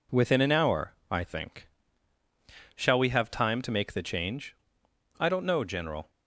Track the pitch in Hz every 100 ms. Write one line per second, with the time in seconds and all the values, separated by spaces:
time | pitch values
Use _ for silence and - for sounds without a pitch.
0 | _ 127 120 131 139 156 151 82 - _
1 | _ 90 87 80 - - - _ _ _
2 | _ _ _ _ - - - - - 127
3 | 127 123 110 - 113 117 - 107 101 101
4 | 90 90 87 135 - _ _ _ _ _
5 | _ _ 165 185 180 170 95 90 82 78
6 | - _